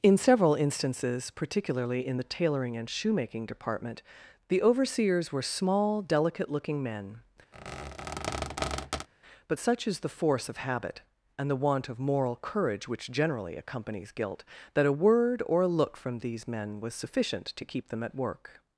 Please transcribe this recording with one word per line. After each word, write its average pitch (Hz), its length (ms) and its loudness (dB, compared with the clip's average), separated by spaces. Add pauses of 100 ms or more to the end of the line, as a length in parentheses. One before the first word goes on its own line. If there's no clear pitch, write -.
In 196 140 10
several 190 380 6
instances, 131 720 0
particularly 127 760 -2
in 127 100 -2
the 127 80 -2
tailoring 135 540 0
and 113 120 -8
shoemaking 123 560 -2
department, 113 560 -6 (460)
the - 140 2
overseers 220 680 4
were 135 120 -2
small 208 600 0
delicate 165 500 0
looking 147 340 -2
men; 107 380 -8 (2250)
but - 140 0
such 233 300 0
is 185 120 -2
the 156 140 -4
force 143 340 2
of 117 100 -10
habit, 123 440 -4 (340)
and 139 140 -2
the 135 80 2
want 139 300 2
of 117 100 -8
moral 135 380 0
courage 127 500 -2
which - 240 -6
generally 123 460 -2
accompanies 104 560 -8
guilt, 101 320 -4 (300)
that 147 120 4
a 143 60 4
word 226 540 4
or 170 160 4
a 185 60 4
look 165 280 2
from 123 240 -6
these 117 260 -6
men 107 340 -6
was 117 140 -6
sufficient - 540 -4
to - 160 -12
keep - 240 -8
them 113 160 -6
at 117 100 -8
work. - 500 -8 (140)